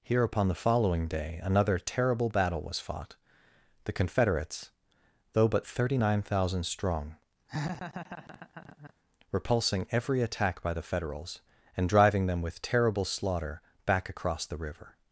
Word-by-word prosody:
Here 120 0 +2
upon 110 -3 +1
the 90 - +1
following 95 -6 +2
day 80 +1 -5
another 100 0 +3
terrible 120 +4 +1
battle 90 -7 +1
was - - -4
fought; - - -9 0.7
the - - -5
Confederates, - - 0 0.6
though 110 0 +6
but 105 -2 0
thirty 125 +1 0
nine 105 -2 +3
thousand 95 -3 0
strong, 80 -3 -3 2.1
repulsing 115 -5 +1
every 120 +2 +1
attack 100 -5 -1
by 85 - -1
the 85 -1 -5
Federals, 85 -2 -6 0.4
and 90 -1 +1
driving 105 -1 +7
them 90 -1 -1
with 85 0 -6
terrible 115 -5 +2
slaughter 90 -5 -3 0.2
back 95 -2 +2
across - - -3
the - - -8
river. 75 -2 -11
95 Hz, 135 wpm, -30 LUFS, 85-110 Hz, 2.1 s, driving